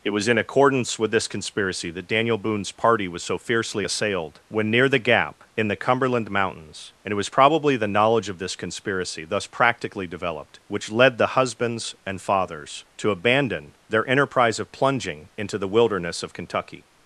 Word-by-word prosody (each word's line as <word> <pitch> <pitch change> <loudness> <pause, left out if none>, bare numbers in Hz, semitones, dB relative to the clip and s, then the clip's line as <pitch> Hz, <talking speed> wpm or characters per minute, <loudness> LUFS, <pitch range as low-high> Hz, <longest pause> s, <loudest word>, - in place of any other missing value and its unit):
It - - -1
was 105 +1 -1
in 120 -2 +5
accordance 135 +1 +3
with 110 -1 -1
this - - +2
conspiracy 95 -4 -4
that 90 +1 -11
Daniel 115 +1 +1
Boone's 105 -2 -4
party 115 -4 +2
was 85 0 -9
so - - -3
fiercely 115 -2 -2
assailed - - -2
when 110 +1 -2
near 125 +4 +6
the 140 -1 +2
Gap, 110 - +3
in 110 - +1
the 100 - 0
Cumberland 125 -1 0
mountains; 90 -6 -4
and 95 - -8
it 105 - -2
was 100 -1 -2
probably 140 +4 +5
the 110 - -1
knowledge 105 +1 +3
of 100 -4 -9
this 95 -1 -5
conspiracy, 90 -2 -6
thus 100 +5 -3
practically 120 -3 0
developed, - - -9
which 105 +1 -6
led 125 +2 +6
the - - +3
husbands 120 -3 -1
and 95 -2 -7
fathers 95 -2 -3
to - - 0
abandon 105 - +1
their 110 0 +1
enterprise 125 -4 +3
of 95 -5 -8
plunging 100 - -2
into 105 -2 -5
the 100 - -5
wilderness 100 -6 +1
of - - -10
Kentucky. - - -7
110 Hz, 185 wpm, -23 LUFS, 95-120 Hz, -, near